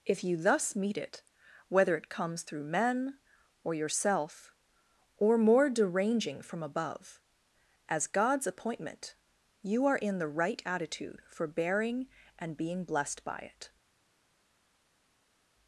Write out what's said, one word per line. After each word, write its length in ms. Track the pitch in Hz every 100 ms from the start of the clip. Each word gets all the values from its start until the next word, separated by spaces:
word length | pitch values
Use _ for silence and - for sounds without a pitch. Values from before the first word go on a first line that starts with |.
If 200 | - 190
you 120 | 180
thus 400 | 170 175 302 -
meet 220 | 202 202 202
it, 240 | - - _ _ - - _
whether 260 | 185 190
it 140 | 160 -
comes 320 | - 170 170
through 220 | - 151
men 560 | 147 170 240 247 262 269 _ _ _ _
or 100 | -
yourself 800 | 160 151 - 202 185 151 - - _ _ _ _ _ _ _
or 200 | 208 233
more 320 | 220 240 285
deranging 720 | 233 196 180 208 233 175 139
from 220 | - 175
above, 580 | 151 165 156 - - - _ _ _ _ _ _ -
as 200 | 160 -
God's 400 | 190 226 285 185
appointment, 680 | - 226 240 165 - - - _ _ _ _
you 240 | 190 226
are 120 | 277 269
in 200 | 208 190
the 100 | 156
right 340 | 147 175 -
attitude 560 | 180 180 160 - - - _
for 180 | -
bearing 640 | 160 156 170 202 226 247 254 - - -
and 180 | 165 147
being 260 | 165 180
blessed 400 | 165 151 147 -
by 280 | - - -
it. 180 | _ - _ _ _ _ _ _ _ _ _ _ _ _ _ _ _ _ _ _ _